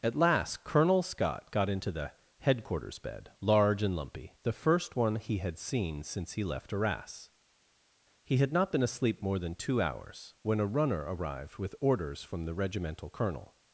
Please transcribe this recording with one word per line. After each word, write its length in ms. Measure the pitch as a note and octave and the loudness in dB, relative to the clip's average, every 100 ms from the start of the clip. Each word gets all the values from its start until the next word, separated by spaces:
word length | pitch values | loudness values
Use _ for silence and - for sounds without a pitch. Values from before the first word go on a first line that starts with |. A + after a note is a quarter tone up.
At 120 | A#2+ | 0
last 480 | C3+ E3+ C3+ - - | 4 4 4 0 -8
Colonel 400 | - D3 E3 F#3+ | 2 4 6 4
Scott 480 | F3+ - F2 - - | 0 0 0 0 -2
got 180 | G#2+ G2 | 0 2
into 220 | F#2+ G2+ | 0 -2
the 220 | D#2 C#2+ - _ _ | -4 -6 -8 _ _
Headquarters 580 | - B2+ - E2 A1+ - | 0 0 0 -4 -4 -10
bed, 340 | - G#1+ - _ | -10 -10 -16 _
large 440 | G2 G#2+ G#2 G#2 | 4 6 6 4
and 120 | G#2 | 0
lumpy, 400 | F2 C2+ - - _ | 0 -4 -10 -14 _
the 120 | - | -4
first 420 | - D#3 F3 - | -2 2 2 0
one 220 | B2+ A2+ G#2+ | 0 0 0
he 200 | - G2+ | -2 -2
had 220 | F2 D#2+ | -2 -6
seen 420 | - C3 E2+ D2+ | -4 -2 -2 -4
since 320 | D2 G2+ E2+ | -6 -8 -6
he 100 | - | -4
left 300 | G2 C2+ - | -2 -4 -4
Arras. 560 | G2+ G#2+ F#2+ - - - _ _ _ _ _ _ _ _ _ | -2 0 -2 -8 -18 -20 _ _ _ _ _ _ _ _ _
He 140 | - C3 | -2 2
had 140 | C3+ | 4
not 200 | E3 F#3+ | 2 2
been 100 | C#3+ | 2
asleep 400 | B2 - A#2+ G#2 | 0 2 0 0
more 160 | G2 F#2+ | -2 -2
than 160 | E2+ | -2
two 260 | E2+ - B2 | -4 0 2
hours, 540 | D#2+ A#1+ - - - _ | 0 -2 -12 -18 -20 _
when 180 | G#2+ G#2+ | 0 2
a 60 | G#2 | 2
runner 400 | B2+ D3+ E2+ D2 | 2 2 0 -2
arrived 520 | F2+ D#2+ C2+ C#2+ - | -4 -4 -4 -8 -6
with 160 | F#2+ - | -6 0
orders 440 | C3+ A#2+ D2+ C#2+ | 2 2 0 -6
from 220 | - E2+ D#2+ | -8 -6 -4
the 100 | E2 | -2
Regimental 560 | G2 G2 E2 D#2+ D2+ | -2 -2 -4 -6 -12
Colonel. 440 | - G#2+ C#2 - _ _ | -4 -4 -4 -12 _ _